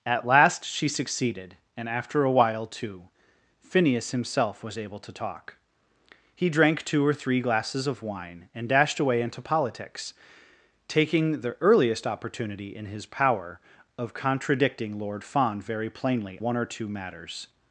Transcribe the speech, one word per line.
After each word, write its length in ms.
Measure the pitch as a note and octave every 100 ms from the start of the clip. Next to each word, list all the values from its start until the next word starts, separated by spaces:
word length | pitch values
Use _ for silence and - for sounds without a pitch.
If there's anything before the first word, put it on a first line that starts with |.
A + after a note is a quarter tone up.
At 200 | - A#2
last 400 | A#2+ C3+ E3 -
she 220 | - - D3
succeeded; 680 | - C#3+ - B2 F#2+ F#2 - _ -
and 100 | A#2
after 360 | A#2 - D3+
a 80 | C3+
while, 340 | B2+ A2+ A2
too, 380 | A2+ - A2 F#2 F2 _ _ _ _ _
Phineas 500 | _ F#3 E3 A#2+ -
himself 520 | B2+ A#2 - A2 -
was 140 | A2+ G#2
able 220 | G#2 G2+
to 120 | -
talk. 440 | - A2 D#2 - - _ _ _ _ _ - _
He 160 | _ F3+
drank 340 | D3+ D#3 D#3
two 220 | - D3+
or 80 | C#3+
three 260 | C#3+ C3+ B2+
glasses 460 | B2 A2 A2 C3+
of 160 | C3 A#2+
wine, 440 | A2 G2 F2 E2+ F2+
and 120 | A#2 A2+
dashed 320 | C3+ D3 -
away 220 | C#3 A#2+
into 200 | A#2 -
politics, 720 | - D#3+ B2+ - G#2 - - _ - - - _ _ _ -
taking 540 | D#3 D#3 E3 D#3+ C#3+
the 140 | A#2 -
earliest 460 | F3 A3+ A#2+ A2 B2
opportunity 680 | G#2 A2+ - A2 G2 G2+
in 120 | G#2+ G#2
his 180 | G#2
power 560 | - - C#3 A2 F2 F2 _ - _ -
of 160 | A#2
contradicting 840 | - C3+ C3 - C3 C3 - A2 G#2
Lord 240 | G#2 G#2
Fawn 380 | - C#3+ A#2+ G#2
very 300 | F#2+ A2 A2
plainly 500 | - C3 B2 G2 F#2+
one 160 | A#2 A#2+
or 80 |
two 240 | A#2 - G#2+
matters. 600 | G#2 F#2 E2+ E2 - - _ _